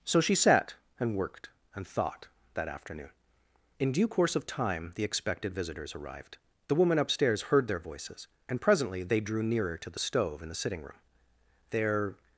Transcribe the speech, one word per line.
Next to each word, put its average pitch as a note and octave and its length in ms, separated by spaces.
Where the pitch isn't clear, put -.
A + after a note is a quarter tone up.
So - 160
she F#3+ 160
sat - 400
and A#2 160
worked - 340
and G2 120
thought - 400
that E2 140
afternoon. D2 420
In C3+ 120
due F3+ 160
course F3+ 280
of D3 100
time F2 500
the A2 80
expected G2 520
visitors D#2+ 400
arrived. C#2+ 420
The C#3+ 80
woman E3+ 240
upstairs C3 440
heard C3+ 240
their G2 120
voices, D#2+ 480
and B2+ 140
presently A2+ 420
they A2 160
drew A2 240
nearer A2 340
to - 120
the - 100
stove E2 460
in D#2+ 60
the E2 60
sitting F2+ 280
room. C#2+ 140
Their G#2+ 440